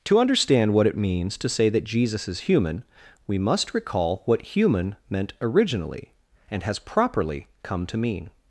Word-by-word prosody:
To 200 - +6
understand 145 - +4
what 105 +1 +6
it - - -1
means 95 -1 -2
to 130 - -3
say 115 -2 +3
that 110 0 0
Jesus 115 -2 -1
is 90 -1 -7
human 90 - +2 0.4
we 100 - -1
must 110 - 0
recall 95 - -2
what 115 - 0
human 100 - +2
meant 100 +1 -4
originally, 115 - 0 0.4
and - - -6
has - - -3
properly 75 -3 -1 0.2
come 90 -1 -5
to 110 +5 -7
mean. 115 -5 -4
105 Hz, 170 wpm, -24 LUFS, 95-120 Hz, 0.4 s, To